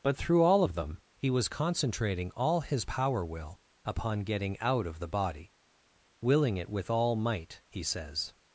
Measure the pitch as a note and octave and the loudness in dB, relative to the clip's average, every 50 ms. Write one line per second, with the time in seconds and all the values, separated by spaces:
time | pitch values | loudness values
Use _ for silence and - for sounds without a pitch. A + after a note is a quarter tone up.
0 | - C#3 C#3 - - - E3+ E3+ E3 E3+ F#3+ G3+ F3+ F#2+ D#2+ E2 D2+ D2+ F2 - | 2 0 0 0 2 4 6 6 8 8 6 6 4 2 0 -2 -4 -4 -6 -10
1 | _ _ _ _ - C3+ B2+ B2+ A2+ - - - D3 E3+ F3 - - B2 G#2 - | _ _ _ _ 0 2 2 2 0 0 -2 -2 -2 -2 0 0 -2 -2 0 0
2 | A2+ G#2 F#2+ F2+ F2+ F2+ - - B2 D3 E3+ E3+ C#3+ - D3+ B2 - - - - | 0 0 0 -2 -4 -6 -2 -2 0 2 2 0 0 0 -2 -2 -2 -4 -2 -2
3 | C3 C#3 C3 G2+ F2 D#2+ D#2+ E2 D#2 D2+ F2 - _ _ _ _ _ A2 G2+ - | 0 0 0 0 -2 -4 -6 -8 -8 -10 -12 -16 _ _ _ _ _ -6 -4 -2
4 | - A2+ G#2+ G#2 G2+ G2+ G#2+ G2+ G2 G2 G2 - A2+ B2 C3 B2 F#2+ E2+ D#2+ D#2+ | -2 -2 -2 -2 -2 -2 -2 -2 -2 -2 -4 -2 0 0 0 0 0 -2 -6 -6
5 | F2 E2+ F2+ G2+ G2 F2+ D2+ C#2+ D#2 - _ _ _ _ _ _ _ _ _ _ | -6 -4 -2 0 0 -2 -4 -6 -14 -18 _ _ _ _ _ _ _ _ _ _
6 | _ _ _ _ - A#2+ C#3 D#3 D3+ B2 G2+ F#2 E2+ G2+ G#2 G2 F#2 - A2+ A2+ | _ _ _ _ 2 2 4 4 4 2 0 0 -2 -2 -4 -4 -2 0 0 2
7 | A#2 A#2+ A#2 A2 G#2+ A#2 A2+ F2 E2 _ - - _ _ - G2 E2+ - - F2+ | 2 2 2 2 0 0 -2 -2 -6 _ -16 -20 _ _ -8 -6 -4 -4 -4 -6
8 | D#2 D2 D2+ - - - - _ _ _ | -6 -6 -6 -6 -8 -8 -12 _ _ _